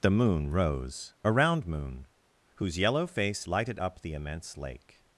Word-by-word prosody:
The 100 - +6
moon 95 -9 +4
rose, 75 -6 -1
a 105 - +5
round 155 +5 +5
moon, 70 -5 -7 0.5
whose 90 -3 -3
yellow 115 - +4
face 100 - -2
lighted 115 -3 -1
up 90 -1 -4
the 80 -2 -7
immense 75 +4 -9
lake. 65 -3 -13
90 Hz, 160 wpm, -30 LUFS, 75-110 Hz, 0.5 s, The